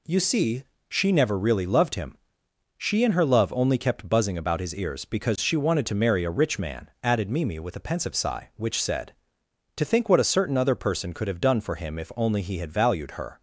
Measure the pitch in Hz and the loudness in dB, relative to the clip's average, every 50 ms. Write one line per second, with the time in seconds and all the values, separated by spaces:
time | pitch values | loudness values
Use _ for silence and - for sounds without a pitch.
0 | _ - 165 190 - - - 226 160 113 117 131 - _ _ _ _ _ - - | _ 0 0 0 0 2 0 0 0 0 -2 -4 -8 _ _ _ _ _ -4 0
1 | - 196 196 160 131 104 104 95 98 113 113 98 90 90 104 143 175 - - 107 | 2 4 4 4 4 4 2 0 2 2 2 2 2 2 2 2 2 2 -2 -8
2 | 78 64 - _ _ _ _ _ _ _ _ _ _ _ _ _ - - 208 214 | -8 -8 -12 _ _ _ _ _ _ _ _ _ _ _ _ _ -4 -2 0 2
3 | 240 233 175 175 170 135 127 117 101 85 - 123 127 131 135 123 - 127 117 - | 2 2 4 2 4 6 6 4 4 2 2 0 2 2 2 2 0 -2 -4 -4
4 | - 85 113 113 104 98 92 85 78 87 85 82 92 82 80 101 95 80 69 67 | -2 2 2 2 2 2 -2 -2 -2 -2 -2 -2 -4 -6 -6 -4 -4 -4 -6 -8
5 | - _ - 107 - 120 107 - - - - 151 139 156 165 156 117 - 107 101 | -8 _ -6 -4 -2 -2 -2 -2 -2 -2 -2 0 0 2 0 0 0 -2 0 0
6 | 113 117 107 92 87 85 87 113 156 151 - - 90 76 65 62 - - _ _ | 2 2 2 2 0 -2 0 0 0 0 0 -6 -6 -6 -6 -10 -14 -18 _ _
7 | - 120 120 113 101 95 120 160 170 113 80 78 80 87 - - - - 165 175 | 0 0 0 0 0 -2 -2 -2 -2 -2 -4 -4 -6 -8 -10 -10 -6 -6 -4 -4
8 | - 87 - - - 76 62 58 - - _ - 107 113 - - - - 82 65 | -4 -4 -4 -2 -2 -2 -4 -4 -10 -16 _ -6 -4 -4 -2 -2 -2 -2 -2 -2
9 | 52 - _ _ _ _ _ _ _ _ _ _ _ _ _ - 151 - - 240 | -4 -8 _ _ _ _ _ _ _ _ _ _ _ _ _ -4 -2 2 2 0
10 | 233 - 190 143 123 - - 190 190 - 139 131 127 131 123 - - 107 90 - | 4 4 4 4 4 4 2 0 0 2 0 2 2 2 0 0 0 -2 -2 -2
11 | - 90 85 - 110 98 92 87 - 131 131 113 - - 82 - 85 78 78 80 | -4 -8 -6 -4 -4 -4 -2 0 2 2 2 2 0 -4 -6 -4 -6 -6 -6 -6
12 | 80 - - 120 117 113 107 104 92 90 98 85 87 76 82 104 113 123 104 82 | -8 -8 -4 -2 0 0 0 0 -2 -2 -4 -4 -6 -4 0 2 2 2 2 0
13 | 71 67 - - 67 57 - _ | -4 -8 -8 -8 -10 -10 -10 _